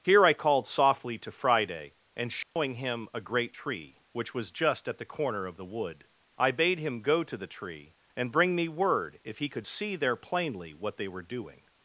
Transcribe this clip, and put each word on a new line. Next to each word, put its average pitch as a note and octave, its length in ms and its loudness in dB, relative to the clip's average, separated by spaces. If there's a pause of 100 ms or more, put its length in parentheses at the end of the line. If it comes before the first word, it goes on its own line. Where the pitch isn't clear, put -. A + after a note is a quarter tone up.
Here G3 220 8
I D#3+ 80 8
called C#3+ 340 4
softly C3 520 2
to - 120 -10
Friday, F#2 600 0 (220)
and A#2+ 160 -4
showing C#3 440 -4
him A#2+ 380 -4
a A#2 80 -6
great A#2 320 -2
tree F2 480 -8 (140)
which A#2 200 -6
was A2+ 180 -6
just D3 380 0
at A#2 100 -8
the A#2 60 -10
corner A2 400 -4
of F2 120 -8
the F#2 100 -10
wood, F#2+ 400 -8 (320)
I C3 140 4
bade E3 280 2
him B2+ 220 -4
go D#3 220 2
to B2 140 -8
the F#2 100 -6
tree, D#2+ 480 -12 (200)
and B2 160 -4
bring F3 240 4
me E3+ 120 0
word D3+ 560 -2
if A2 160 -10
he C#3+ 100 -4
could A2+ 180 -6
see G#3 300 -6
there C3 200 0
plainly G#2+ 580 -6
what G2+ 220 -6
they G2+ 120 -6
were F#2 140 -8
doing. F2 420 -10 (220)